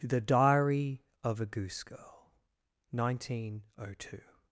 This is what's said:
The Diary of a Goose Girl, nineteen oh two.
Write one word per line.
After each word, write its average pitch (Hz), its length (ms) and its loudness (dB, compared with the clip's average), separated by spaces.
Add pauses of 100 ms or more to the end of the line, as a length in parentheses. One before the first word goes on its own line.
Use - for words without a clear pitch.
The 123 180 0
Diary 139 800 4 (200)
of 113 180 -2
a 110 40 0
Goose 104 380 -6
Girl, - 500 -20 (580)
nineteen 117 760 -4 (140)
oh 98 140 -12
two. - 280 -14 (300)